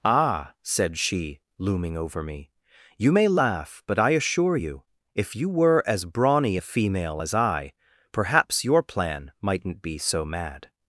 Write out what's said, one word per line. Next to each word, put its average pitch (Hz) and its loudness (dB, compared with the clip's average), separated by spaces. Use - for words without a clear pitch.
"Ah," 113 2
said 85 0
she, 80 -4
looming 90 -2
over 80 -4
me, 76 -10
"you 120 2
may 208 4
laugh, 123 -2
but 101 0
I 117 4
assure 170 0
you, 76 -4
if 104 -2
you 147 -4
were 165 4
as 98 0
brawny 123 2
a 90 -2
female 92 -2
as 80 -6
I, 90 -2
perhaps 113 0
your 151 4
plan 76 -4
mightn't 92 -2
be 80 -8
so 80 -4
mad. 78 -8